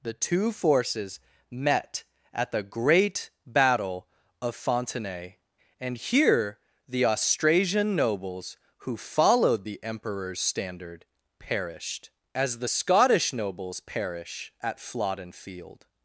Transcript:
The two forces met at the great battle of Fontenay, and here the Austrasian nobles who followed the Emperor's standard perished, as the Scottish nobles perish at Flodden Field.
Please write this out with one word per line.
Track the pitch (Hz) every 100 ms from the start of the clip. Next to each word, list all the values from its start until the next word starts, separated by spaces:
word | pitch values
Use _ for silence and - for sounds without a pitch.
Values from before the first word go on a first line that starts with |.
The | 117
two | 113 - 175 220
forces | 208 165 135 120 113 98 - _ _ _
met | 123 143 131 - - _ _ _
at | - 123
the | 110
great | 98 113 127 170 202 - - _ -
battle | 117 131 120 98 90 _ _ _ _
of | 120 -
Fontenay, | - 123 123 123 104 90 90 _ _ _ _ _
and | 127 120
here | - 254 277 135 104 - _ _ _
the | 127 120
Austrasian | 107 - - 156 170 190 208 208 185
nobles | 123 101 95 92 - - _ _
who | - 117
followed | - - 170 247 180 113
the | 98 101
Emperor's | 110 110 113 101 92 90
standard | - - 95 90 87 85 _ _ _ _
perished, | - 110 90 82 - - - _ _ 127
as | 135 117
the | 120
Scottish | - - 185 254 202 -
nobles | 123 101 90 92 90
perish | - 120 98 87 85 - - _
at | 117 -
Flodden | - 120 101 95 90
Field. | - - 90 87 98 _ _